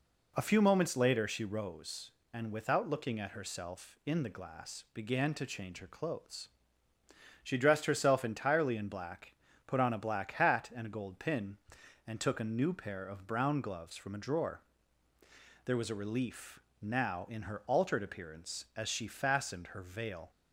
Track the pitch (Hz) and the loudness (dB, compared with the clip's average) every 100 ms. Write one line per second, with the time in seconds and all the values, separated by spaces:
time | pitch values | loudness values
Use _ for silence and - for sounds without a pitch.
0 | _ _ _ - - 214 202 190 175 127 | _ _ _ -4 4 8 8 8 4 6
1 | 123 117 104 - 107 107 101 80 76 - | 6 6 2 -2 -2 -2 -4 -8 -12 -12
2 | - _ _ 117 113 107 120 156 220 139 | -12 _ _ -8 -4 -4 2 2 2 -2
3 | - 110 98 107 95 - 87 90 - - | -2 -2 -4 -8 -10 -8 -8 -10 -14 -10
4 | - 165 117 92 87 82 87 - - - | -2 0 -2 -6 -12 -12 -12 -14 -12 -10
5 | 107 127 143 147 131 - 92 90 92 - | -2 2 2 -2 -6 -6 -8 -10 -16 -6
6 | 160 143 _ - - _ _ _ _ _ | -4 -4 _ -14 -14 _ _ _ _ _
7 | _ - - - - 131 143 151 - 139 | _ -20 -20 -16 -2 6 6 6 4 4
8 | 143 131 117 104 135 156 143 113 101 95 | 6 6 2 -2 2 4 2 0 -4 -6
9 | 87 98 - _ _ _ - 131 123 110 | -8 -10 -16 _ _ _ -2 2 4 2
10 | 110 104 95 - 165 117 - 120 113 107 | -2 -2 -4 4 6 6 0 -8 -6 -6
11 | 98 92 - 139 101 101 - - - - | -6 -4 0 0 -2 -10 -18 -20 -20 -18
12 | - 110 - - 110 113 151 180 104 95 | -10 -2 0 0 -2 2 0 0 -6 -6
13 | 95 98 95 113 135 147 113 87 85 - | -8 -10 -4 0 2 2 -2 -6 -10 -12
14 | - 104 104 160 117 - _ _ _ _ | -8 -8 -2 0 0 -6 _ _ _ _
15 | _ _ - - - - - 123 107 104 | _ _ -20 -20 -20 -12 -2 -2 0 -4
16 | 101 117 120 - - - _ _ 104 123 | -2 -2 -2 -6 -16 -18 _ _ -2 0
17 | 117 90 101 113 92 104 - 143 185 131 | 0 -2 -6 -8 -8 -8 2 2 4 0
18 | 101 - 82 80 85 - - - 110 - | -2 -8 -10 -12 -10 -10 -10 -6 -4 -4
19 | 107 - 135 135 - 92 87 98 90 95 | -6 -2 2 2 0 -8 -10 -12 -10 -6
20 | 113 87 82 _ _ | -6 -6 -12 _ _